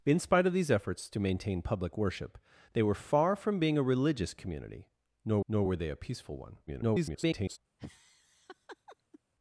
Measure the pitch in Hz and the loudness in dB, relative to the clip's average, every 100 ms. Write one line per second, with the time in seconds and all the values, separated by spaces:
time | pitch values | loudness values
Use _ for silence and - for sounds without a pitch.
0 | - 165 - 180 185 180 156 104 - 90 | 4 2 4 4 4 2 4 2 2 -6
1 | - 107 98 92 107 90 - 101 90 - | -6 -2 0 0 0 -4 -2 -4 -2 0
2 | 101 - 71 - _ - - 117 107 98 | -2 -2 -12 -14 _ -20 -6 0 2 0
3 | - 147 170 202 220 202 160 151 127 127 | 2 2 2 0 -2 0 2 2 2 2
4 | 143 135 85 - 98 76 53 52 - _ | 2 0 -4 -4 -8 -8 -10 -14 -18 _
5 | _ _ 110 107 98 107 95 90 82 73 | _ _ -2 0 2 2 2 0 -2 -6
6 | - 123 - 69 - 101 - 69 113 107 | -8 -10 -10 -12 -12 -16 -12 -2 2 2
7 | - 73 165 - 98 - _ _ - - | 0 -2 -2 0 -4 -6 _ _ -16 -16
8 | _ _ _ _ - - - - - - | _ _ _ _ -20 -20 -20 -20 -20 -20
9 | _ - _ _ | _ -20 _ _